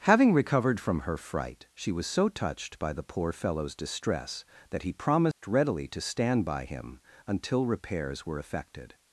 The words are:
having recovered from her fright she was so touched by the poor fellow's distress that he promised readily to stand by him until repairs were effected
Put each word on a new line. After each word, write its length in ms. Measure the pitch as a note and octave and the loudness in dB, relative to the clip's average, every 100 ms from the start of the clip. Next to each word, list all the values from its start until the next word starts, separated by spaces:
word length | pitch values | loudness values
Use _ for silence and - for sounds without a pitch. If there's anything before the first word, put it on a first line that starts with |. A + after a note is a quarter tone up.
having 280 | - A3+ C4 | 8 8 10
recovered 460 | D#3 C3 C3+ A#2+ A2+ | 8 6 4 4 2
from 220 | - F2 | 2 0
her 140 | F2 | 0
fright 520 | D#2 - D#2 B1 B1 - | -4 -4 -4 -4 -8 -20
she 160 | - - | -8 -4
was 160 | E2+ E2 | -2 0
so 200 | - G#3 | 0 0
touched 520 | - F2+ C#2 - - | 0 -4 -4 -10 -4
by 120 | D#2 | -4
the 120 | C#2+ | -4
poor 280 | - - E2+ | -6 -4 -2
fellow's 440 | - G2+ D#2 D2 | -2 -2 -2 -4
distress 680 | - D2+ - - D#2 B1+ - - - - | -6 -8 -4 -2 -2 -4 -14 -16 -20 -8
that 100 | E2 | -6
he 100 | E2+ | -6
promised 560 | - - D#3 E3 - - | -4 0 2 2 0 0
readily 400 | B2 D3 E2+ C#2 | 2 2 0 -4
to 120 | - | -8
stand 420 | - - A#2+ B2 | -6 -2 2 2
by 220 | E2 C#2+ | 0 -4
him 380 | C2 C#2 A#1 C2 _ - - | -6 -10 -10 -16 _ -16 -4
until 400 | G2 - B2+ B2+ | -4 0 0 2
repairs 580 | G#2 - F2+ C#2 C2+ | -2 -2 -4 -4 -6
were 140 | - D2 | -6 -8
effected 560 | - F2 - - A#1+ - _ | -6 -8 -8 -16 -16 -20 _